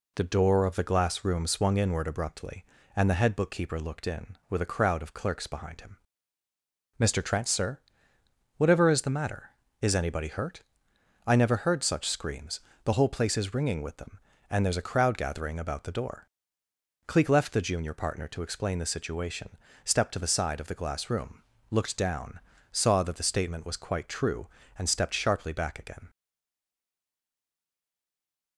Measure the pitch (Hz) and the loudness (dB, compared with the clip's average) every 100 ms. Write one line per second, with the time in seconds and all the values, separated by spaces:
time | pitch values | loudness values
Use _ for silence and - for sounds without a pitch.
0 | _ - 87 98 95 95 92 87 87 95 | _ -4 0 4 6 6 4 0 2 2
1 | 87 - 98 87 82 - 98 101 98 82 | 2 0 -2 0 0 2 2 4 2 0
2 | 80 78 80 - - 90 _ _ _ - | -2 -4 -6 -6 -12 -12 _ _ _ 2
3 | 98 90 117 104 95 - 85 80 80 78 | 4 4 2 2 -4 -4 -4 -4 -6 -6
4 | 90 80 - - _ 90 87 - 104 82 | -6 -6 -10 -18 _ -4 -2 2 2 2
5 | 76 - 101 85 - 80 80 80 - 101 | -4 -4 -4 -4 -8 -10 -10 -14 -18 -20
6 | _ _ _ _ _ _ _ _ _ _ | _ _ _ _ _ _ _ _ _ _
7 | 110 - - 101 113 - 95 135 _ _ | 2 2 0 -2 0 -2 -2 -4 _ _
8 | _ _ _ _ _ _ 151 175 165 147 | _ _ _ _ _ _ 4 6 6 4
9 | 135 139 151 - - _ _ _ 107 95 | 0 -4 -4 -8 -16 _ _ _ 2 2
10 | 85 80 78 - 147 - _ _ _ _ | 2 -2 -4 -4 -6 -8 _ _ _ _
11 | _ _ - 120 117 120 170 170 - 78 | _ _ 4 6 6 4 2 0 0 -2
12 | - - 82 69 76 - _ _ - 110 | -4 -4 -6 -8 -10 -12 _ _ 0 4
13 | 135 - 113 - 98 120 143 82 73 - | 2 2 0 0 -2 -2 -2 -2 -6 -10
14 | - - _ _ _ 101 98 87 - 131 | -16 -18 _ _ _ 2 2 0 0 2
15 | 127 - 69 80 78 82 80 71 - 113 | 2 2 -4 -4 -6 -4 -4 -6 -6 -6
16 | 120 - _ _ _ _ _ _ _ _ | -6 -10 _ _ _ _ _ _ _ _
17 | - 165 143 143 - 110 92 87 78 78 | 2 2 6 4 4 -2 0 -2 -4 -4
18 | 85 78 76 - 82 - 104 90 80 80 | -6 -4 -8 -8 -8 -4 -2 -2 -2 -4
19 | - 82 87 - - - - - - - | -6 -4 -4 -6 -12 -18 -20 -12 0 2
20 | 110 - 87 - 87 76 80 - 80 71 | 2 -2 -2 0 0 -4 -6 -6 -4 -6
21 | - 113 64 - _ _ _ 107 - - | -4 -4 -4 -16 _ _ _ -2 0 -2
22 | 95 78 - - _ _ _ - 117 98 | -2 -2 -8 -16 _ _ _ 0 4 4
23 | 87 82 - 101 87 82 85 - - 85 | 2 -2 -2 0 -2 -4 -8 -10 -4 -4
24 | - - 127 71 - - - - 90 - | -4 -2 0 0 -8 -20 -20 -6 -2 0
25 | 92 - - 98 80 80 78 - - - | 0 0 0 0 -2 -4 -6 -6 -14 -16
26 | - _ _ _ _ _ _ _ _ _ | -18 _ _ _ _ _ _ _ _ _
27 | _ _ _ _ _ _ _ _ _ _ | _ _ _ _ _ _ _ _ _ _
28 | _ _ _ _ _ | _ _ _ _ _